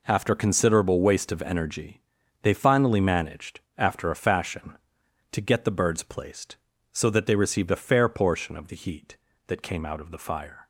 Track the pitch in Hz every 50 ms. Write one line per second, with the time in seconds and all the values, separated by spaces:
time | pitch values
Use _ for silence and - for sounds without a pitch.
0 | _ - 107 98 - - 104 - - 104 90 - - 113 110 107 98 92 92 90
1 | 92 101 98 90 - - - 80 76 - 90 87 82 78 - 78 78 87 - _
2 | _ _ _ _ _ _ _ _ - 107 98 - - 135 135 139 139 127 110 101
3 | 95 95 90 87 80 - - - - - _ - _ _ _ - - 95 - -
4 | - 85 78 - - 110 98 90 82 - - - - - - - _ _ _ _
5 | _ _ _ _ _ _ - - 104 - 120 113 - 113 98 90 92 85 82 82
6 | - _ - - 71 - - - - - - _ _ _ _ _ _ _ _ -
7 | - 113 104 110 101 - 107 101 101 - - 104 95 85 95 - - - 135 123
8 | 120 113 - - 101 90 82 - - - 85 78 78 - - - - 95 80 -
9 | _ - - _ _ _ _ _ _ - 90 - - - 95 82 80 78 78 76
10 | 73 85 85 82 - - 82 76 73 73 - - -